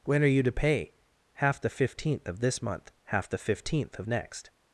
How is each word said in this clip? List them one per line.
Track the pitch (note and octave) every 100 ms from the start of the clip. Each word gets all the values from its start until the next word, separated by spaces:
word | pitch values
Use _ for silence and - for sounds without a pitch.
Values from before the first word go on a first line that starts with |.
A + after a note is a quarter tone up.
"When | - D3
are | D3
you | C3+
to | B2
pay?" | - D3 C3 D#2 _ _ _ _
"Half | - C#3 -
the | A#2
fifteenth | - B2+ - D#3 C#3 -
of | F2+
this | B2 -
month, | A#2 F2+ - _
half | - G#2 -
the | -
fifteenth | - G2+ - D#3 A2 -
of | G2
next." | A#2 - - - _ _